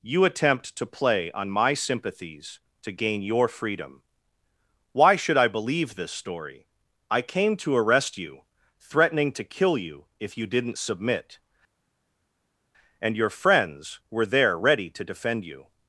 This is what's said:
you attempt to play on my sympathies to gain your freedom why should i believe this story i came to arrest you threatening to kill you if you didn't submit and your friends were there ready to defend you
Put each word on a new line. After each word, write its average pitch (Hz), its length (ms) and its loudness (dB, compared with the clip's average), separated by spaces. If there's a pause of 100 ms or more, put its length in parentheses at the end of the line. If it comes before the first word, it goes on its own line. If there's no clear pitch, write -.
you 170 240 2
attempt 143 520 0
to 120 100 -6
play 104 460 0
on 98 180 -6
my 113 220 2
sympathies 92 840 -8 (240)
to 107 80 -10
gain 107 300 -4
your 113 280 2
freedom 87 540 -10 (920)
why 170 220 6
should 160 220 0
i 123 100 6
believe 113 480 -2
this 90 160 -8
story 80 560 -12 (440)
i 117 100 2
came 196 360 0
to 143 180 -2
arrest 120 420 2
you 71 260 -14 (360)
threatening 147 540 2
to 110 100 -8
kill 180 340 0
you 76 280 -8 (140)
if 104 180 -10
you 113 100 -6
didn't 120 320 -4
submit 110 640 -6 (1600)
and 110 140 -2
your 107 140 0
friends 95 720 0 (100)
were 113 140 0
there 107 340 2
ready 107 340 2
to - 140 -10
defend 113 400 -6
you 67 220 -16 (220)